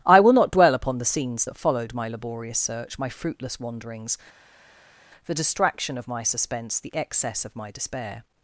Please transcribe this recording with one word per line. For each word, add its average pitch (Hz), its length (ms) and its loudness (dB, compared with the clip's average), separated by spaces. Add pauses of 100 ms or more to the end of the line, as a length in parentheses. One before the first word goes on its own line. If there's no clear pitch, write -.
"I 185 140 10
will 220 140 8
not 247 160 6
dwell 175 240 8
upon 127 240 -2
the 120 80 -4
scenes 123 400 -2
that 131 140 -8
followed, 120 360 -2
my 117 140 -4
laborious 113 520 -8
search, - 400 -6
my 135 100 -4
fruitless - 500 -8
wanderings, 117 580 -8 (1080)
the 170 80 -4
distraction 156 640 -2
of 120 100 -10
my 117 160 -6
suspense, 117 560 -4
the - 140 -12
excess - 500 -4
of - 120 -10
my 107 140 -10
despair! 110 540 -10 (200)